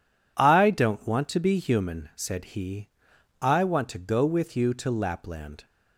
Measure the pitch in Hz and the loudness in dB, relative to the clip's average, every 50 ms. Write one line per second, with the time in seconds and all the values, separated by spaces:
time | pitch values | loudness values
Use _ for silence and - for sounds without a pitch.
0 | _ _ _ _ _ _ _ - 135 143 156 180 202 214 185 - 127 110 104 - | _ _ _ _ _ _ _ 4 6 6 8 8 6 4 4 2 0 0 0 -2
1 | - - 110 127 143 - - 175 165 190 196 185 - - 120 107 95 87 82 82 | -4 -2 -2 -2 -2 -2 -4 0 0 0 0 0 0 0 0 0 0 -2 -6 -8
2 | 78 - _ - - - 95 92 - - - 104 92 92 98 101 104 _ _ _ | -10 -14 _ -12 -8 -6 -6 -8 -8 -8 -8 -8 -6 -6 -8 -10 -12 _ _ _
3 | _ _ _ _ _ _ _ _ - 131 147 170 190 190 175 147 120 - - 92 | _ _ _ _ _ _ _ _ 0 2 2 2 2 0 0 -2 -2 -4 -10 -12
4 | 90 95 110 117 139 156 165 170 165 - - 123 120 120 123 123 - 135 120 110 | -4 -2 0 2 2 2 2 -2 -2 -2 -2 0 0 0 0 -2 -4 -4 -2 -2
5 | 101 90 87 - - 92 82 80 76 73 73 - - _ _ _ _ _ _ | -2 -4 -4 -6 -10 -12 -12 -10 -12 -14 -16 -18 -20 _ _ _ _ _ _